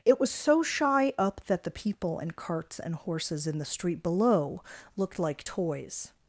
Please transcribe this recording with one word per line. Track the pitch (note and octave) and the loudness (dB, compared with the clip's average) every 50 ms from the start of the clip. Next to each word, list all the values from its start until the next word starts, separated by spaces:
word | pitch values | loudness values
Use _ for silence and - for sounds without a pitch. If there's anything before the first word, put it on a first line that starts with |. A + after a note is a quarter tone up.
| _ | _
It | A#3 C4 - | 6 6 6
was | C4+ - | 4 0
so | - - - D4 D4+ D#4+ D#4+ | 0 0 4 4 4 4 4
shy | - - - D#4 C#4 C#4 C#4 C4+ - - | 0 0 0 2 4 4 4 4 2 2
up | - F#3+ G3 - - - | 2 0 0 0 -4 -2
that | - G3 F3 - | -2 -2 -2 -2
the | E3+ | -8
people | - - - G#3 G3+ _ - E3+ D#3+ - | -8 -4 -4 -4 -4 _ -4 -4 -2 -4
and | - E3+ - | -6 -6 -8
carts | - - - E3+ D#3+ - _ - - | -8 -6 -4 -4 -4 -4 _ -14 -10
and | - E3+ E3 | -6 -6 -6
horses | D3+ - G3 E3 D#3+ - - E3 D3 D3 | -6 -4 -6 -4 -4 -4 -4 -6 -4 -4
in | D#3+ D3+ | -4 -4
the | D3+ C#3+ | -4 -6
street | - - - - F3 E3+ E3 - | -6 -8 -4 -2 -2 -2 -2 -2
below | F3 E3+ F#3 A3+ B3 A3 E3+ C#3+ C#3 D#3+ F3+ - - - - - - _ | 0 2 4 4 6 6 4 2 -2 -6 -12 -14 -18 -20 -20 -20 -12 _
looked | - F#3+ F#3 - - | -4 -4 -4 -2 -2
like | F3 D#3 C#3 - - | -2 -2 -2 -6 -10
toys. | - - G3 F3+ E3 D3 C#3 A#2 - - - - - _ _ _ | -8 -4 -2 -2 -2 -2 -4 -8 -10 -12 -14 -14 -14 _ _ _